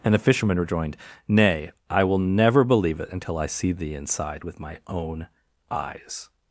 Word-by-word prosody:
and 110 - +3
the 105 - +5
Fisherman 110 -6 +3
rejoined, 80 -3 -3 0.3
"Nay! 100 -8 +4 0.2
I 95 - +3
will 95 0 +2
never 110 +8 +5
believe 100 -11 +2
it - - -9
until 90 -2 -7
I 75 -2 -3
see 90 -1 -2
thee 80 -4 -8
inside 70 0 -5
with - - -12
my - - -12
own 80 -3 -7 0.4
eyes." - - -8
90 Hz, 175 wpm, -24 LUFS, 80-105 Hz, 0.4 s, the